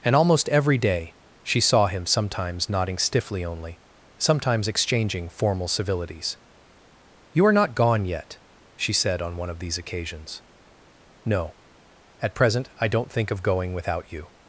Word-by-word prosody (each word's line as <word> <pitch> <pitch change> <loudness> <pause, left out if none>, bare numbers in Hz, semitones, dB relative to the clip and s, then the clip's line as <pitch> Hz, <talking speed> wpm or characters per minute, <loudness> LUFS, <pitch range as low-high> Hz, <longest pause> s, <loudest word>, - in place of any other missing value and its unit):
'And 120 - +4
almost 160 0 +5
every 145 -1 +4
day 90 -9 -1 0.3
she - - +1
saw 100 - +6
him 90 -2 -6
sometimes 90 -4 0
nodding 95 -2 -2
stiffly 105 -8 0
only, 85 0 -10 0.4
sometimes 125 -8 +2
exchanging 105 -6 0
formal 95 -3 -2
civilities. 85 -4 -2 0.9
"You 175 +6 +5
are 215 - +7
not 205 0 +4
gone 115 -4 +3
yet," 85 -3 -8 0.4
she - - -1
said 90 -1 +2
on 85 0 -6
one 90 0 -7
of 85 -1 -10
these 85 0 -3
occasions. 85 -2 -9 0.8
'"No. - - -2 0.7
At - - -3
present 125 +2 +2
I 115 - +2
don't 115 +3 -2
think 110 -3 -2
of 100 -3 -4
going 90 -1 -1
without 90 - -5
you." - - -12
95 Hz, 155 wpm, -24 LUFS, 85-115 Hz, 0.9 s, are